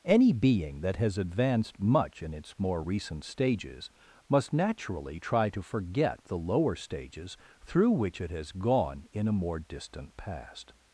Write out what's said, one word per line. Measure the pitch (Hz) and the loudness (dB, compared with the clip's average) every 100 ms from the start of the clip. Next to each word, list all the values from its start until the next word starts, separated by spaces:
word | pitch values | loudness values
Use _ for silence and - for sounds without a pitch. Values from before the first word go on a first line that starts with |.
Any | - 226 254 | 6 8 8
being | 120 131 110 76 69 | 6 6 4 0 -4
that | 90 | -2
has | 92 113 98 | 2 0 2
advanced | 90 92 131 117 110 - | -2 0 2 2 0 0
much | 98 139 98 - | 4 4 2 -6
in | 80 | -10
its | 78 - - | -10 -12 -4
more | 92 87 | -2 -2
recent | 78 101 - 78 - | -2 -4 -4 -10 -10
stages | - 131 107 67 64 - _ - - _ | -2 0 0 -6 -14 -20 _ -20 -20 _
must | 139 - | 0 2
naturally | 147 202 226 - 85 71 80 | 0 0 -2 -6 -8 -8 -10
try | - 117 107 | -2 0 2
to | 101 | -2
forget | - 113 90 110 151 60 | -6 -6 -4 -2 -2 -2
the | - 90 | -6 -6
lower | 82 120 151 | 0 0 0
stages | - - 78 64 - 90 - - _ | -2 -8 -10 -10 -14 -14 -16 -20 _
through | - 165 233 | -2 2 4
which | 190 98 - | 4 0 -2
it | 87 | -8
has | 82 78 | -8 -10
gone | 92 110 127 73 71 - | -4 2 2 0 -6 -10
in | 107 107 | -4 0
a | |
more | 104 85 82 | 0 -2 -4
distant | 80 71 - - 73 - | -8 -12 -12 -14 -14 -14
past. | - 78 57 - - _ _ | -12 -12 -14 -18 -20 _ _